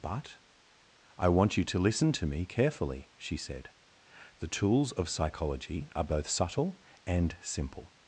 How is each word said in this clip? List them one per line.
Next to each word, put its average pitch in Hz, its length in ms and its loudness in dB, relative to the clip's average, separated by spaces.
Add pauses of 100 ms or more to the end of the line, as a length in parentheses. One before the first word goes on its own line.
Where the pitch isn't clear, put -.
"But" - 380 -8 (760)
"I 90 120 4
want 92 280 6
you - 80 4
to 92 140 -2
listen 110 340 4
to - 120 -2
me 76 200 -2
carefully," 80 760 -2
she - 200 -6
said. - 340 -10 (680)
"The 85 100 -6
tools 120 440 2
of 85 160 -2
psychology 76 880 -4
are 80 80 0
both 76 240 0
subtle 139 500 -2 (280)
and 87 340 0
simple. - 500 -8 (160)